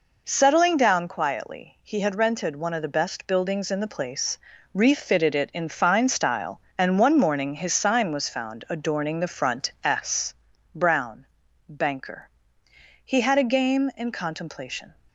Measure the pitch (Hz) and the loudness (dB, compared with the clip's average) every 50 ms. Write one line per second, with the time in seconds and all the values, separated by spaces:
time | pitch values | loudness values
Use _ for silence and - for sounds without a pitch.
0 | _ _ _ _ _ - - - 269 277 285 330 349 349 349 277 254 214 185 175 | _ _ _ _ _ -6 2 4 6 6 8 6 4 4 4 4 4 4 4 2
1 | 175 175 - - 156 143 131 113 - - - - - - _ _ _ - 214 208 | 0 -4 -4 -2 -2 -2 -2 -4 -6 -10 -14 -16 -16 -20 _ _ _ -6 -4 -2
2 | 190 208 190 196 226 226 233 226 220 165 143 143 160 170 170 160 156 151 139 156 | -2 -2 2 2 2 0 0 -2 -4 -6 -4 -4 -6 -4 -4 -4 -6 -2 0 0
3 | 165 185 - - - - 190 185 185 190 196 202 190 - 196 190 208 208 - - | 0 0 -4 -14 -4 0 0 0 2 0 -2 -4 -2 -4 -4 -4 -4 -6 -4 -6
4 | 139 123 135 - - - - _ _ - - - _ _ _ 185 220 262 285 - | -6 -6 -6 -6 -6 -6 -6 _ _ -20 -20 -20 _ _ _ 2 4 4 4 2
5 | - - 202 175 160 151 139 143 139 - - 175 165 156 - - 190 175 190 220 | 0 0 2 4 4 2 2 0 -2 -2 -4 -6 -6 -6 -2 2 2 4 4 4
6 | 254 254 - - - 135 123 107 90 87 104 - _ _ _ - 185 185 185 190 | 2 2 0 0 0 0 0 -2 -4 -8 -10 -12 _ _ _ 0 2 2 4 4
7 | 226 277 330 302 202 160 147 139 139 143 147 151 180 170 - - - 202 220 247 | 6 6 6 6 4 4 2 0 -2 -4 -6 -6 -4 -4 -2 0 0 2 2 2
8 | 220 170 147 143 - - - 127 117 110 110 117 - - 170 156 147 165 151 151 | 0 0 -2 -4 -6 -6 -6 -8 -8 -8 -10 -14 -8 -8 -8 -4 -2 -2 -2 -2
9 | 147 151 160 165 175 170 - - 147 131 117 135 - - - _ - 151 131 - | -2 -2 -2 -4 -4 -6 -4 -2 -2 -2 0 -2 -6 -10 -10 _ -2 -2 -2 -2
10 | - - - - - - - _ _ _ _ _ _ _ _ 160 175 170 160 143 | -2 -6 -6 -6 -6 -8 -10 _ _ _ _ _ _ _ _ 0 2 2 2 2
11 | 127 117 110 127 135 _ _ _ _ _ _ _ _ - 151 139 160 147 139 135 | 0 -4 -12 -18 -20 _ _ _ _ _ _ _ _ -20 -6 -2 -2 -2 -2 -4
12 | - - 87 - - _ _ _ _ _ _ _ _ _ _ - - - _ _ | -10 -14 -14 -16 -18 _ _ _ _ _ _ _ _ _ _ -20 -20 -20 _ _
13 | _ - - 262 220 254 277 277 269 233 262 262 262 262 262 269 277 269 - - | _ 0 0 2 2 4 2 2 2 2 2 2 2 2 2 2 0 -2 -4 -6
14 | 240 240 220 - 185 165 160 - 170 156 - - 131 127 - - - - - _ | -8 -8 -6 -4 -6 -6 -6 -6 -10 -10 -10 -12 -12 -10 -10 -12 -12 -14 -20 _
15 | _ _ | _ _